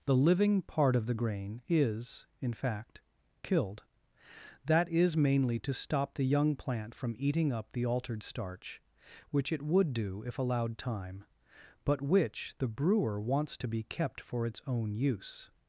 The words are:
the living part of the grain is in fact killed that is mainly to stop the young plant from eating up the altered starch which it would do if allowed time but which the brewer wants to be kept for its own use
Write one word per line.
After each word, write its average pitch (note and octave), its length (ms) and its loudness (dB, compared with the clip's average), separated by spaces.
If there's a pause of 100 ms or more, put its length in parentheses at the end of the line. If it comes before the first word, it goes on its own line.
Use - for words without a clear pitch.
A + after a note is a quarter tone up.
the C3+ 100 4
living F3+ 480 4
part C3+ 320 2
of A2+ 100 2
the A#2+ 80 -2
grain G#2+ 560 -4
is B2 560 0 (160)
in B2 120 -2
fact A2 480 -6 (400)
killed A2 420 0 (840)
that D#3+ 240 4
is E3 280 4
mainly C3+ 420 4
to C3+ 140 -4
stop - 400 -2
the C#3 100 -2
young C#3+ 320 4
plant A#2 400 -6
from A#2 220 -4
eating C#3+ 340 0
up A2+ 200 -6
the A#2+ 140 -2
altered A#2+ 380 -2
starch - 580 -8 (480)
which C#3+ 220 0
it C#3 100 -2
would D#3 320 2
do G#2 320 -2
if - 120 -6
allowed A#2+ 400 0
time G2 480 -6 (580)
but C#3+ 180 0
which C#3+ 580 0
the B2+ 80 0
brewer C3 520 2
wants C3+ 380 -2
to A#2+ 100 -4
be A2 160 -2
kept - 380 -6
for A#2 240 -2
its A2+ 200 -6
own A2+ 280 0
use A#2 560 -4 (180)